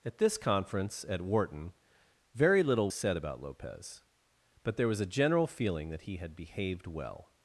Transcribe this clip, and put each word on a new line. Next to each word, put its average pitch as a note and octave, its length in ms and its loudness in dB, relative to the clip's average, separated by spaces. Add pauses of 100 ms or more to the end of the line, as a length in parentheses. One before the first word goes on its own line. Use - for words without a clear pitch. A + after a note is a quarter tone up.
At - 140 -8
this G#3+ 200 4
conference G2 680 0
at F#2 140 -2
Wharton F2+ 520 0 (600)
very F3+ 300 6
little A2+ 300 4
said F#2+ 240 0
about D2 240 -6
Lopez, - 640 -12 (600)
but A2+ 140 -4
there A#2+ 100 2
was G#2+ 140 0
a G2 60 0
general D3+ 400 2
feeling E2 440 -2
that D#2+ 120 -8
he F#2+ 160 -8
had E2 180 -10
behaved F#2 500 -6
well. B1+ 460 -10 (120)